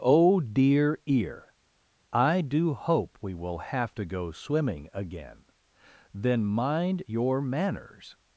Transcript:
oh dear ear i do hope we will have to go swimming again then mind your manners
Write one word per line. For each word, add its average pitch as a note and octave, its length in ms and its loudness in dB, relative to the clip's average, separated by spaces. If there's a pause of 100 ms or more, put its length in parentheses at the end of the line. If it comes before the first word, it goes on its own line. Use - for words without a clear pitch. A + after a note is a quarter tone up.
oh E3+ 360 6
dear C#3 640 2
ear A2 480 -2 (600)
i D3+ 280 2
do D3 340 0
hope C3+ 440 -2
we F#2+ 140 -6
will E2+ 240 -6
have A#2+ 400 -6
to G#2 100 -4
go F2+ 260 -6
swimming A#2 640 -4
again E2 520 -12 (680)
then A2+ 320 0
mind D3+ 640 -2
your B2+ 340 0
manners C#3+ 760 -6 (200)